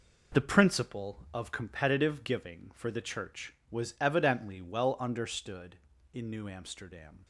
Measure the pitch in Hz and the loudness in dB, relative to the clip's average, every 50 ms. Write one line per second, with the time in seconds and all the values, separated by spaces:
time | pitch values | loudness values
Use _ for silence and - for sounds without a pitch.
0 | _ - - _ _ _ - 143 135 - - 202 202 180 - - 120 - - 101 | _ -20 -20 _ _ _ 4 4 4 8 8 8 8 8 6 2 -4 -4 -6 -8
1 | 98 101 - - - - - 117 110 - - - 120 98 - - 139 135 135 139 | -8 -8 -10 -12 -16 -8 -8 -6 -6 -6 -6 -6 -6 -6 -2 0 2 4 4 4
2 | 147 156 147 139 113 123 123 117 - 90 85 87 95 95 - - - 117 104 117 | 4 2 2 -2 -2 -2 -2 -2 -2 -12 -16 -14 -18 -20 -16 -6 -6 -4 -4 -4
3 | 113 - - 113 95 85 - - - - - _ _ _ 107 117 120 120 - _ | -6 -6 -6 -6 -8 -8 -10 -12 -14 -14 -14 _ _ _ -4 -4 -4 -4 -2 _
4 | 147 143 147 170 156 143 127 113 113 101 95 92 90 87 95 113 123 131 131 - | 2 2 4 6 4 4 4 2 -2 -8 -10 -10 -10 -6 -2 0 2 2 0 0
5 | 127 120 117 120 117 110 - - - - 98 90 87 90 90 - _ _ _ _ | -4 -4 -2 -2 -4 -4 -6 -8 -8 -8 -10 -10 -12 -14 -18 -20 _ _ _ _
6 | _ _ - 127 117 110 110 110 104 101 92 92 85 - - - 101 90 87 82 | _ _ -10 -8 -6 -6 -6 -6 -8 -8 -10 -10 -10 -12 -12 -12 -12 -14 -14 -16
7 | 78 76 80 92 95 | -16 -18 -20 -20 -20